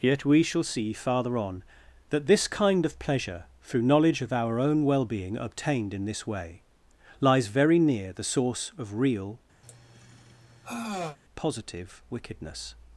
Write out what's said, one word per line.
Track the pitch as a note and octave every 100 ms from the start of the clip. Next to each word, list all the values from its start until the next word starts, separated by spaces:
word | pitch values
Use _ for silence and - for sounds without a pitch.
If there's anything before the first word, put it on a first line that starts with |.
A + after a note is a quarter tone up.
Yet | B2+ C3+
we | C#3+ D3+
shall | E3 E3+
see | E3 C3 G#2+
farther | G#2+ - B2+ B2 A#2+
on | G2 F#2 - - - - _
that | D3+
this | C#3+ G#3 -
kind | - G#3 F#3+ D#3
of | -
pleasure, | - C3+ - F2 - -
through | - B2
knowledge | A#2+ D3 E3 D#3+
of | A#2+
our | B2 A#2 A2+
own | C#3 D3+
well | C#3+ C#3
being | A#2 G#2+ F#2 A2
obtained | A#2+ - - C3+ G#2
in | G2
this | G2+ G#2
way, | - G2+ E2 F2 _ _ _ _ - -
lies | C3+ C3 G#2+
very | C3+ D3 E3+
near | D#3 A#2 F#2+
the | F2+
source | - - B2 A#2 - -
of | G#2+
real, | G#2 C3+ G#2+ G2 A#2 _ _ - - - - - - - - - _ - A#3+ A3+ G3 E3 C#3+ _ -
positive | D#3+ - - F2 F2+ - -
wickedness. | A#2+ - - B2 - - - -